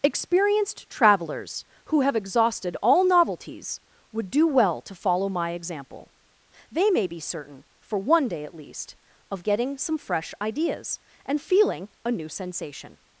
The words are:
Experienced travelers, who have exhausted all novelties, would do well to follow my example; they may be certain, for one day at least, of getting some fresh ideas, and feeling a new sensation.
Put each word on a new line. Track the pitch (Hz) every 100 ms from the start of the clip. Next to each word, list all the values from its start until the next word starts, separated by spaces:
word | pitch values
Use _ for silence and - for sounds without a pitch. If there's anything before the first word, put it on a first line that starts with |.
Experienced | 294 - - 359 403 415 403 - -
travelers, | - 220 196 160 131 98 - - _
who | - 311
have | 262
exhausted | 226 196 233 226 - 180 180
all | 220 311
novelties, | 370 359 277 180 - 110 - - _ _ _
would | 214 190
do | 262 330
well | 262 196 127
to | -
follow | 185 190 180 196
my | 185 170
example; | 175 170 156 135 113 - _ _ _ _ - -
they | 262 415
may | 349
be | 185 165
certain, | - 165 139 139 _ _
for | _ 202
one | 196 330 262
day | 165
at | 147
least, | 156 139 - - - _ _ _
of | 185
getting | 180 208 254 277
some | - 311
fresh | - 170 - -
ideas, | 214 220 330 127 113 - _ _
and | - 294
feeling | - 381 403 151 196 _
a | 233
new | 220 156
sensation. | - 180 175 151 - - 151 _ _